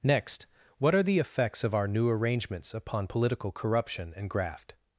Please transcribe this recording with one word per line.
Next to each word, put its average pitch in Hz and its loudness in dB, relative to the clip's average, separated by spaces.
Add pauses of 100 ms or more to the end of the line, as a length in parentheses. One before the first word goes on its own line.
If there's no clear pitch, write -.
Next, 135 0 (320)
what 151 4
are 196 4
the 190 2
effects - 0
of 110 0
our 101 2
new 113 2
arrangements 113 0
upon 107 -4
political 117 -2
corruption 107 -2
and 101 -6
graft? - -4 (240)